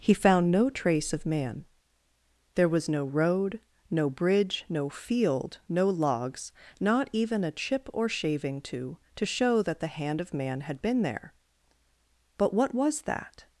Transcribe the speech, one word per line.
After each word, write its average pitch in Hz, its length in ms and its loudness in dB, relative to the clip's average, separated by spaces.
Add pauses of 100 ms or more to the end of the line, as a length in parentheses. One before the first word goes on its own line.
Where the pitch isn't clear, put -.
He 208 140 6
found 180 340 4
no 214 220 4
trace 165 420 0
of 151 140 -6
man. 147 380 -4 (880)
There 180 120 4
was 160 220 0
no 147 160 0
road, 180 540 0 (320)
no 156 180 2
bridge, 190 580 0
no 147 220 -2
field, 185 720 -2 (100)
no 180 180 2
logs, 139 640 -2 (280)
not 233 340 2
even 220 300 0
a 160 80 -2
chip - 420 -4
or 226 160 -2
shaving 143 520 -2
to 131 360 -8 (180)
to - 120 -2
show 240 340 2
that 175 180 -2
the 160 140 -6
hand 151 260 -2
of 175 140 -6
man 135 280 -4
had 143 200 -8
been 240 220 0
there. - 320 -6 (1040)
But 202 120 2
what 240 220 0
was 285 300 0
that? - 420 -8 (160)